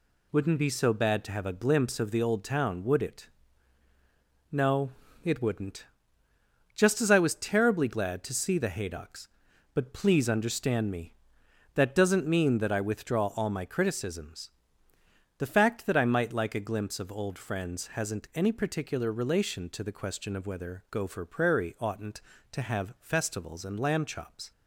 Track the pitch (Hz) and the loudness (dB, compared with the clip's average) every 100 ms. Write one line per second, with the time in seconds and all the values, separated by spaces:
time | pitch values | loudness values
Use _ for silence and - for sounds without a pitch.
0 | _ _ _ 147 147 156 147 - 127 107 | _ _ _ 0 2 2 0 2 2 4
1 | 110 107 - 104 95 90 123 151 123 - | 2 2 -2 -4 -4 -2 2 4 2 -2
2 | 107 113 117 110 - 139 127 90 104 143 | -2 0 2 0 -2 -2 -2 -2 0 0
3 | 101 - - _ _ _ _ _ _ _ | 0 -8 -20 _ _ _ _ _ _ _
4 | _ _ _ _ _ 143 135 139 139 - | _ _ _ _ _ 0 2 2 -2 -8
5 | - - 170 139 117 95 98 - - _ | -20 -8 -4 0 0 -2 -8 -10 -20 _
6 | _ _ _ _ _ _ _ - 214 - | _ _ _ _ _ _ _ 4 4 4
7 | 214 196 165 - - 208 233 185 127 110 | 6 6 6 0 0 4 4 4 0 0
8 | 95 92 - 127 - 180 113 90 95 85 | -2 -2 -6 -4 0 0 0 -2 -6 -6
9 | - - - _ _ _ _ - 123 - | -12 -18 -20 _ _ _ _ -4 -4 0
10 | 202 170 120 110 113 - 143 120 107 90 | 4 6 4 2 0 -2 0 0 0 -4
11 | 82 _ _ _ _ _ _ - 131 156 | -8 _ _ _ _ _ _ 2 2 4
12 | 185 190 147 170 151 117 107 101 101 107 | 4 4 2 4 4 4 2 0 0 -4
13 | - 120 101 - 107 98 90 - 190 - | -2 0 0 0 -2 -2 -4 0 0 0
14 | 95 85 76 80 - _ _ _ _ _ | -8 -10 -14 -16 -18 _ _ _ _ _
15 | _ _ _ _ 135 208 220 233 - 156 | _ _ _ _ 0 4 4 2 0 2
16 | 120 120 113 113 110 110 104 110 101 - | 4 2 0 -2 -2 -4 -4 -4 -4 -6
17 | 95 101 101 92 - 98 87 87 - - | -8 -6 -6 -8 -6 -6 -4 -8 -8 -6
18 | 107 107 - 160 202 220 190 - 143 135 | -4 -6 -6 -2 -2 0 -4 -4 -4 -2
19 | 117 110 123 180 202 - 87 - 101 - | -2 -2 0 0 -2 -6 -10 -8 -8 -6
20 | 98 - 104 98 98 92 87 92 _ 110 | -8 -8 -6 -6 -6 -8 -8 -10 _ -6
21 | 95 - 85 - 170 143 85 - 110 95 | -4 -6 -10 0 2 2 0 -4 -6 -4
22 | 104 - - - _ - 123 107 98 - | -10 -12 -20 -20 _ -8 -4 -4 -4 -10
23 | - 160 - 101 82 82 95 101 139 156 | -4 -2 -2 -8 -10 -10 -8 -4 0 0
24 | 147 - - - - _ | -2 -8 -14 -16 -18 _